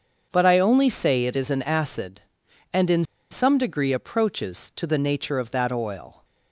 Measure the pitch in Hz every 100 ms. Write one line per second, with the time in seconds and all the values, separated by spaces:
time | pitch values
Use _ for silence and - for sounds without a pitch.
0 | _ _ _ 180 180 180 196 262 269 -
1 | 156 131 123 135 131 135 139 160 147 -
2 | 95 95 _ _ _ _ _ 185 180 170
3 | 165 _ _ - 262 285 240 151 139 127
4 | - 226 220 - 98 90 - - 156 147
5 | 143 143 - 135 117 127 123 120 110 95
6 | 62 - _ _ _